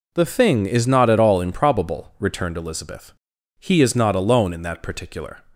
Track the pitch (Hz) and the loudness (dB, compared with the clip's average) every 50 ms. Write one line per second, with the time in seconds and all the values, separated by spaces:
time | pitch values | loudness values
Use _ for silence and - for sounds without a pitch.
0 | _ _ _ 165 170 - - - 247 220 143 107 98 95 107 120 113 127 131 131 | _ _ _ -2 -2 -2 2 2 2 4 4 2 0 0 0 0 0 2 2 4
1 | 123 113 113 107 113 107 98 90 90 90 90 - - 147 131 104 87 80 80 71 | 4 4 4 4 4 4 4 2 0 -4 -4 0 0 0 0 0 -2 -4 -6 -10
2 | - - _ _ 104 95 - - 92 87 82 85 82 80 80 - 80 - - - | -10 -18 _ _ -6 -6 -4 -4 -6 -6 -6 -8 -10 -10 -10 -12 -12 -14 -16 -18
3 | - - _ _ _ _ _ _ _ _ _ _ - - 190 165 135 117 - 123 | -20 -20 _ _ _ _ _ _ _ _ _ _ -2 0 4 4 4 4 4 2
4 | 113 107 95 95 92 107 127 123 104 90 85 82 85 87 82 - - - - - | 0 2 0 0 0 2 2 2 2 0 -4 -8 -8 -10 -10 -10 -10 -12 -12 -12
5 | 92 - - 87 73 - - - _ _ _ | -14 -14 -14 -14 -14 -14 -16 -20 _ _ _